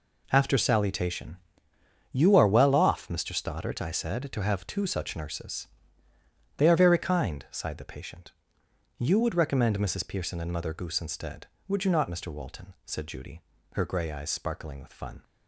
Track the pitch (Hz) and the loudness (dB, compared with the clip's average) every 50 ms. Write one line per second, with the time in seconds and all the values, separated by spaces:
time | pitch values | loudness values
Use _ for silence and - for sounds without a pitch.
0 | _ _ _ _ _ - - 139 139 - 143 120 - - 120 107 104 98 - - | _ _ _ _ _ 4 4 4 6 4 2 2 2 2 2 2 2 0 0 0
1 | 90 87 - - - - 87 - _ _ _ _ _ _ _ _ _ _ _ _ | -2 -2 -2 -6 -8 -10 -12 -14 _ _ _ _ _ _ _ _ _ _ _ _
2 | _ _ - 127 151 196 208 170 117 98 98 117 139 143 135 147 185 156 - - | _ _ 0 4 6 8 8 8 8 8 6 6 6 6 6 6 4 4 2 0
3 | - - 87 82 - - 85 - - 82 78 80 - 117 123 - 90 82 82 - | -6 -6 -6 -6 -4 -6 -6 -6 -6 -4 -6 -4 -4 -6 -6 -4 -6 -6 -6 -4
4 | - 80 92 123 139 135 - 110 95 104 104 92 - - - 202 208 180 - 80 | -4 -4 -4 -4 -4 -6 -4 -2 0 0 0 -2 -4 -6 -4 -4 -4 -2 -2 -4
5 | 73 - - 82 78 76 - - - - - - - _ - _ _ _ _ _ | -4 -4 -6 -6 -6 -6 -8 -12 -10 -10 -10 -12 -12 _ -20 _ _ _ _ _
6 | _ _ _ _ _ _ _ _ _ _ _ - 143 165 170 156 180 180 175 170 | _ _ _ _ _ _ _ _ _ _ _ 4 6 6 8 8 8 6 6 4
7 | - - 180 180 143 92 76 71 - - - - - 82 76 - - - - 87 | 2 0 0 0 0 -2 -2 -6 -10 -10 -10 -6 -6 -6 -6 -6 -10 -12 -12 -12
8 | 82 - - 85 - - _ _ _ _ _ _ _ _ _ _ _ _ _ _ | -12 -12 -14 -14 -18 -20 _ _ _ _ _ _ _ _ _ _ _ _ _ _
9 | 120 131 185 220 240 233 165 170 160 - - 131 123 113 104 98 104 98 - 92 | 0 2 2 4 2 2 2 2 2 2 2 2 2 2 2 0 0 -2 -2 -4
10 | - - - 98 87 - - 85 82 85 87 85 80 80 78 - 90 82 - - | -6 -4 -4 -4 -4 -4 -4 -4 -4 -2 -2 -2 -2 -4 -6 -6 -8 -6 -4 -6
11 | 82 78 - - - 76 71 - - _ _ _ _ - 196 202 - 190 175 160 | -6 -6 -8 -8 -8 -8 -8 -10 -18 _ _ _ _ -4 -4 0 0 2 2 2
12 | 139 107 85 - - 85 73 73 69 - - - - - - _ _ - - - | 2 0 -4 -6 -6 -8 -8 -8 -10 -10 -10 -14 -16 -16 -18 _ _ -8 -8 -8
13 | 78 - - 65 64 - 82 82 _ _ _ _ _ _ - 101 90 - - 87 | -8 -8 -10 -10 -10 -10 -14 -14 _ _ _ _ _ _ -2 -2 -2 0 0 -2
14 | 82 80 76 71 71 - - - _ 80 78 - - 76 69 69 67 - - - | -2 -2 -4 -6 -6 -6 -8 -4 _ -6 -6 -4 -8 -10 -10 -10 -12 -16 -12 -12
15 | - 62 57 65 _ _ _ _ _ | -10 -10 -10 -14 _ _ _ _ _